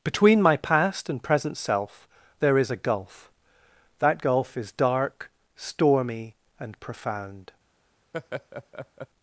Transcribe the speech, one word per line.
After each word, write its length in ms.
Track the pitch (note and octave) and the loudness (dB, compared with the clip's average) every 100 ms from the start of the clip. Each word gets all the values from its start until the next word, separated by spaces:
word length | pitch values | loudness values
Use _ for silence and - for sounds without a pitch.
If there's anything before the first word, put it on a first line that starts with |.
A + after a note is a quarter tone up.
Between 380 | - - G#3 A3 | -6 4 6 6
my 160 | F3+ D3 | 4 2
past 520 | - D#3 F#3+ - - | 2 2 2 -4 -8
and 120 | B2+ | -8
present 360 | - D3 D3+ D3 | 0 0 0 -8
self 500 | - G2+ G2+ - _ _ _ _ | -2 -2 -2 -12 _ _ _ _
there 180 | D3 C3+ | 2 2
is 120 | A#2 | 0
a 60 | A2+ | -4
gulf; 540 | - G#2 F#2+ - - _ _ _ _ _ _ _ | -2 -4 -4 -20 -20 _ _ _ _ _ _ _
that 240 | D3 D#3 | 0 0
gulf 360 | C#3 B2+ C3 B2+ | 0 0 -2 -10
is 140 | G#2 | -12
dark, 580 | - C3 B2+ C3+ _ - _ _ _ | -2 0 0 -4 _ -20 _ _ _
stormy, 800 | - - D#3 C#3 B2 A2+ A2+ _ _ _ | -16 2 4 4 0 -8 -12 _ _ _
and 200 | A2 G#2 | -14 -12
profound. 760 | - A#2 A#2+ G#2 G2 G2 F#2 _ _ _ _ _ _ E3 _ C#3 _ - _ - - _ - _ | -14 -10 -8 -8 -10 -16 -20 _ _ _ _ _ _ -14 _ -14 _ -20 _ -20 -20 _ -20 _